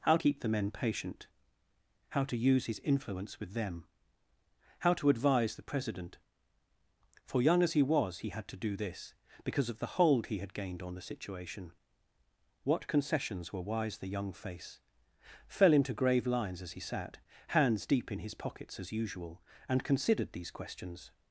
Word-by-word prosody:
How 160 - +6
keep 145 -3 +2
the 115 - -2
men 105 -1 +1
patient; 110 +1 -3 0.8
how 140 -1 +1
to 125 -3 -3
use 130 +2 +4
his 115 -3 -4
influence 110 -9 -1
with 100 -3 -8
them; 95 -8 -4 0.9
how 175 0 +5
to 145 - +1
advise 125 -4 +4
the - - -14
president 110 -11 -5 1.1
for 125 - 0
young 170 +6 +6
as 165 -2 +2
he 145 - +7
was 130 - +2
he - - -5
had - - -8
to - - -9
do 100 +1 -3
this 100 -4 -6 0.3
because 135 -4 0
of 115 - -5
the - - -5
hold 150 -10 +5
he 105 - -3
had 100 0 -8
gained 95 -3 -6
on 90 0 -7
the 90 - -9
situation; 90 -1 -9 0.9
what - - +1
concessions 130 - 0
were 95 - -4
wise 110 +2 -3
the 95 - -7
young 100 -1 -4
face 95 -3 -11 0.7
fell 190 -5 +7
into 140 -4 +5
grave 125 +2 +3
lines 105 -8 -1
as 90 0 -8
he - - -11
sat, - - -6 0.3
hands 130 -10 +4
deep 130 -4 +2
in 100 - -3
his 110 - -7
pockets - - -8
as - - -8
usual, 90 -6 -5 0.3
and 130 0 +2
considered 145 +11 +2
these 85 0 -7
questions. 90 -1 -10
110 Hz, 175 wpm, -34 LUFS, 95-135 Hz, 1.1 s, he